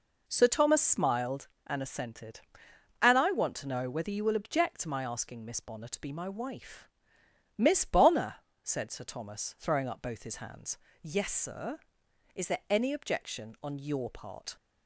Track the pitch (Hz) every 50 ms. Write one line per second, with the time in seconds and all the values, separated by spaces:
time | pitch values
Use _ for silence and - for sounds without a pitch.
0 | _ _ _ _ _ _ - - 247 240 - - 302 302 302 294 - - - -
1 | 170 135 120 120 123 123 135 139 - - _ _ _ - 143 139 135 127 - -
2 | 127 117 113 - 113 110 - - - _ _ - - - - - _ _ _ _
3 | - 240 247 254 294 381 370 247 175 135 - - - 139 131 127 131 127 127 156
4 | 165 - 202 208 214 220 214 214 208 - - 302 339 - _ - - 165 143 131
5 | 131 123 120 117 - - 127 117 110 113 113 - - - 113 107 113 120 - -
6 | - 143 143 165 175 190 196 208 240 269 226 123 - - - - - _ _ _
7 | _ _ _ _ _ _ _ _ _ _ _ - 220 302 381 - - - - 175
8 | 214 320 349 262 131 107 - - _ _ _ _ _ - - 139 110 113 - -
9 | 123 - - 131 110 101 107 104 - - - _ - - 156 139 135 123 110 -
10 | - 127 117 - - 120 - - 117 - - - - - - - _ _ _ _
11 | - 156 143 196 202 - - - - 131 - - 127 214 302 - _ _ _ _
12 | _ _ _ _ _ _ _ - 175 - 190 - _ _ 202 214 240 269 285 285
13 | - - 156 - _ - - - 110 110 107 _ - 143 143 139 139 147 147 135
14 | 123 107 - - - 101 95 - - - - _ _ _ _ _ _